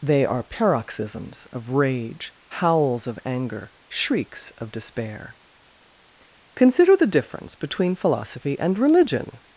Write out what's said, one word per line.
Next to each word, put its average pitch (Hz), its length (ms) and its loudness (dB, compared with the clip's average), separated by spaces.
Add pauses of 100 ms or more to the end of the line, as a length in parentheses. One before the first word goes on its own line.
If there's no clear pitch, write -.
They 139 240 2
are 123 180 -2
paroxysms - 1080 -4
of 120 200 -10
rage, 131 640 -2 (160)
howls 147 560 0
of 113 180 -8
anger, 120 480 -6 (160)
shrieks - 720 -4
of 113 120 -10
despair. - 680 -10 (1160)
Consider 349 420 6
the 330 100 4
difference - 500 -2
between 180 400 -2
philosophy 139 640 -2
and 185 200 0
religion! 285 600 2 (180)